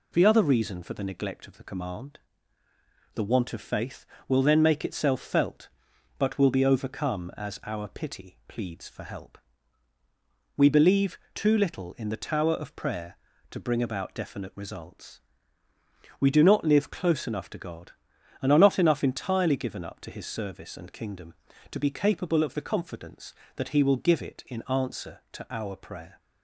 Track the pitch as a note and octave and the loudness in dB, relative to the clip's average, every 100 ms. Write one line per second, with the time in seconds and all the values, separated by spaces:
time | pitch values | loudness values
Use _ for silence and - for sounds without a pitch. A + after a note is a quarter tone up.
0 | _ E3+ F#3+ A3 D#3+ A#2+ G#2+ F2+ - A2+ | _ 4 6 6 4 4 2 -6 -8 -6
1 | G2 F2+ G2+ F#2 - - - F#2 F2+ F2+ | -6 -4 -6 -6 -16 -18 -8 -6 -4 -6
2 | C#3 - _ _ _ _ _ _ _ _ | -10 -18 _ _ _ _ _ _ _ _
3 | _ - G#2 B2+ A#2+ A#2 - A2 C3 - | _ -6 2 2 2 -6 -4 -4 -4 -8
4 | _ - - C3 C3+ D#3 D#3 D3+ - - | _ -20 -2 2 4 4 4 2 -4 -2
5 | C#3+ C3 - F3 A2 - - _ _ _ | 0 0 0 -2 -2 -6 -20 _ _ _
6 | _ _ C3+ - C3+ C3 C3 C3+ C3+ - | _ _ -2 2 2 4 4 2 0 -4
7 | C#3+ G2 F2 - G#2 - - G#2+ G2+ - | -4 -4 -6 -8 -8 -8 -8 -8 -8 -8
8 | D3+ - F#2 _ - - F#2 E2 - - | -8 -8 -16 _ -14 -8 -8 -8 -16 -14
9 | E2+ F#2+ D2 - _ _ _ _ _ _ | -10 -12 -12 -20 _ _ _ _ _ _
10 | _ _ _ _ _ - C#3+ D3 E3 G3 | _ _ _ _ _ 4 6 8 6 4
11 | G3 - _ - G#3+ A3 F#3+ - F2 - | 0 -4 _ -2 2 2 0 -2 -10 -6
12 | G#2+ G#2+ - D3+ D#3+ D#3+ C#3+ - D3 F#2+ | -6 -6 -4 0 0 0 -6 -6 -6 -4
13 | E2+ - _ _ _ A2+ B2 A#2+ A#2+ G#2 | -8 -16 _ _ _ -8 -2 -2 0 -4
14 | G2 - G#2+ G#2+ F#2+ - G2 F#2+ E2 _ | -6 -8 -8 -8 -10 -10 -10 -10 -12 _
15 | - - _ _ _ _ _ _ _ _ | -20 -20 _ _ _ _ _ _ _ _
16 | - - C#3 D3 E3+ G#3 D#3 D3 - - | -20 0 4 6 6 6 4 2 2 -2
17 | F3 D3+ - G#2 - E2+ F2+ E2 F2 _ | 0 0 -2 -6 -6 -12 -10 -12 -16 _
18 | _ _ _ - C3+ D3 G3 - E3 C#3+ | _ _ _ -4 4 8 6 6 2 4
19 | C3+ B2+ - F#3+ F3+ C3+ A2 G2+ F2 - | 0 -2 -2 0 2 0 -4 -6 -10 -10
20 | - G#2+ - - G2+ F2 E2+ - F2 - | -12 -12 -8 -6 -6 -8 -14 -14 -14 -10
21 | A2 F2+ E2 - _ - - C3 C#3+ - | -8 -8 -12 -18 _ -20 -12 -4 -4 0
22 | G#3 G#3 E3 D#3+ D3+ - - G3 E3+ A#2 | 0 0 0 2 2 -2 -2 -4 -2 -10
23 | E2 - - _ - - C3 D3 C#3 C3 | -12 -16 -20 _ -18 -10 -2 2 2 2
24 | - E3+ F2+ - - A#2 - C3+ C3 - | 2 0 -2 -12 -10 -10 -2 -2 -2 -6
25 | - - _ - - A#2 G#2 G2 - F2+ | -14 -16 _ -16 -10 -6 -6 -8 -12 -12
26 | E2+ - _ _ | -12 -20 _ _